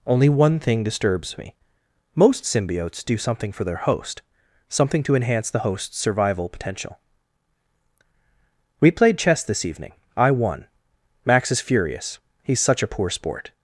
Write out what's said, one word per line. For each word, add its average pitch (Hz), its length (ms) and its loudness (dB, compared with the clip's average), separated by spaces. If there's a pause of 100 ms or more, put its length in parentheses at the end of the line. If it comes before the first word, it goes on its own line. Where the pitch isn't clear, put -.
Only 127 240 4
one 151 300 4
thing 113 240 0
disturbs 101 540 -2
me. - 160 -16 (600)
Most 233 280 4
symbiotes 87 600 -4
do 117 120 0
something 110 340 -4
for 101 120 -8
their 87 140 -4
host. - 440 -4 (460)
Something 143 360 0
to 139 120 2
enhance 120 340 -2
the 117 100 -2
host's - 380 -4
survival 98 520 0
potential. - 500 -10 (1800)
We 151 120 6
played 226 260 4
chess 170 260 0
this - 220 -4
evening. 80 260 -10 (260)
I 127 140 4
won. 113 340 0 (580)
Max 123 280 4
is 131 100 -2
furious. 85 580 -2 (240)
He's 131 160 -2
such - 220 2
a 104 60 -2
poor 92 220 -4
sport. - 420 -8 (120)